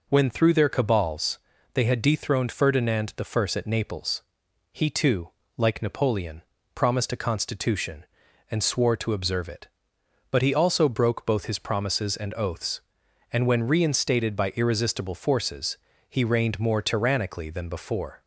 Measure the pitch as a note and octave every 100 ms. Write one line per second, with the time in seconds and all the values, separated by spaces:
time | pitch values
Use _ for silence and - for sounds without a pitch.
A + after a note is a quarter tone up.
0 | _ C#3 C3+ - E3 D#3 D3 - G#2+ A2
1 | E2+ D#2 - - _ _ _ - A#2 B2
2 | B2 D3+ - C3+ B2 - C#3 C3 A#2 A2
3 | G#2 - G#2 A#2+ G2 G2+ G#2+ A2+ G#2 F2
4 | - - _ _ _ _ _ - D#3 -
5 | D3 G2 E2 _ _ - A2+ - A2 -
6 | C#3 G#2+ E2+ D#2+ _ _ _ - B2+ B2+
7 | - A#2+ - A2 - - - G2+ - D2+
8 | - _ _ _ _ A2 - - A#2+ A2+
9 | - G#2 F2+ F#2 F2 F2 - _ _ _
10 | _ _ _ B2+ C3+ C3+ F3+ - D3+ A2+
11 | A#2 A#2 - G#2+ - G#2 - G#2 G2+ -
12 | G#2 - G2+ - G2+ D#2+ - - _ _
13 | _ _ _ A#2+ B2 A#2+ A#2 E3 D#3+ C3+
14 | - B2 A2+ G2+ G2+ A#2 A#2 G#2+ A2+ -
15 | F#2+ F2 - B2+ - C#2+ - - _ _
16 | _ C3+ A#2 A#2 A#2 A2 A2+ G#2+ - A2
17 | A#2+ C#3 F#2+ - D#2+ F2 E2+ E2+ - G#2+
18 | D2 -